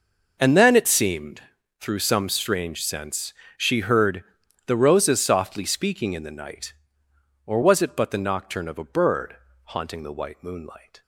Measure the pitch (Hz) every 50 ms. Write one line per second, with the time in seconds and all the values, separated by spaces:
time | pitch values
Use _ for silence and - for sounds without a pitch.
0 | _ _ _ _ _ _ _ _ 131 131 143 180 226 247 247 233 - - - -
1 | 110 98 87 78 73 73 - - - _ _ _ _ _ _ _ - - 104 98
2 | - - 117 104 98 90 - - - - 104 90 87 85 80 - - - - 78
3 | 76 76 - - - - _ _ - - _ _ - - 131 117 95 104 120 113
4 | 107 101 92 95 - _ _ _ _ _ _ _ _ - 123 113 127 143 170 202
5 | 202 156 131 - - - 110 95 95 - - 104 92 - - - - 202 185 -
6 | 120 101 90 80 76 76 76 73 73 71 - _ - - - _ _ _ _ _
7 | _ _ _ _ _ _ _ _ _ - 107 113 135 185 196 180 180 - - -
8 | 113 - - 101 98 101 95 92 - _ - 95 85 80 78 82 80 _ _ 160
9 | 180 151 92 69 64 - - _ _ _ _ _ _ - - 87 82 80 - 82
10 | 78 73 73 71 71 73 78 _ - 87 90 87 80 - - - _ _ _ -
11 | _